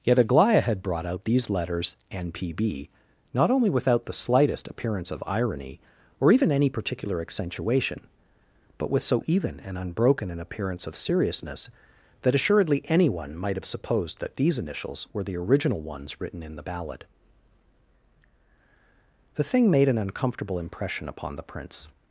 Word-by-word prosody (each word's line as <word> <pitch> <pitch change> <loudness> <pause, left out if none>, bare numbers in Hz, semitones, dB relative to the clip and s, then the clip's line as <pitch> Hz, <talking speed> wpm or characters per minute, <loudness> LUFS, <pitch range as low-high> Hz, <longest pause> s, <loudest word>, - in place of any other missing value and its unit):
Yet 125 +1 +5
Aglaya 155 - +6
had 105 -6 -2
brought 85 -3 -3
out 90 +2 -6
these 120 +1 +3
letters 90 -2 -2
N 90 -3 -7
P 85 0 -7
B 85 -7 -3 0.4
not - - +3
only 255 -5 +4
without 125 -4 +1
the - - -6
slightest 130 +4 +4
appearance 100 -6 -3
of - - -7
irony, 100 - -3 0.4
or - - +7
even 255 - +4
any 140 0 +3
particular 85 - -4
accentuation, 105 +9 0 0.8
but - - -5
with - - +2
so 120 - +3
even 180 +4 0
and 95 -1 -9
unbroken 105 +5 +1
an 85 -1 -8
appearance 90 +1 -4
of - - -8
seriousness - - +3 0.5
that 130 +1 +3
assuredly 160 -2 +4
anyone 140 - +2
might 95 +4 -4
have 95 - -7
supposed - - -2
that - - -8
these 145 0 +2
initials 75 -8 -6
were 100 - -4
the 95 -2 -6
original 125 - +2
ones 75 -2 -10
written 85 -2 -8
in 80 -1 -12
the 75 - -12
ballad. 90 -3 -9 2.3
The 150 - 0
thing 245 -5 +4
made 140 -3 +5
an 130 -4 +3
uncomfortable 100 -2 -3
impression 85 -1 -7
upon 70 +1 -9
the - - -10
prince. - - -5
105 Hz, 160 wpm, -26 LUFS, 85-135 Hz, 2.3 s, or